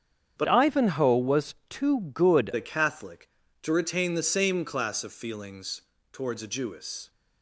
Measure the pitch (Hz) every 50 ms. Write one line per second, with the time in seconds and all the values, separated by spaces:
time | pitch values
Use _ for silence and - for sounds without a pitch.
0 | _ _ _ _ _ _ _ - 151 - 180 233 277 311 - 294 247 202 147 139
1 | 156 127 120 127 127 131 139 151 147 - - _ _ _ - - 277 285 285 247
2 | 196 147 123 - 175 185 175 139 110 - - 117 - - - 156 156 147 - -
3 | 107 90 85 _ - _ _ _ _ _ _ _ - 156 160 175 170 - - 180
4 | 180 175 170 165 156 - - 196 196 196 185 180 160 - - 135 120 107 101 -
5 | - 104 - - - 117 110 104 101 98 98 95 90 - - - _ _ _ _
6 | _ _ - - 135 127 117 107 110 104 104 131 131 107 85 78 - - - -
7 | - _ _ _ _ _ _ _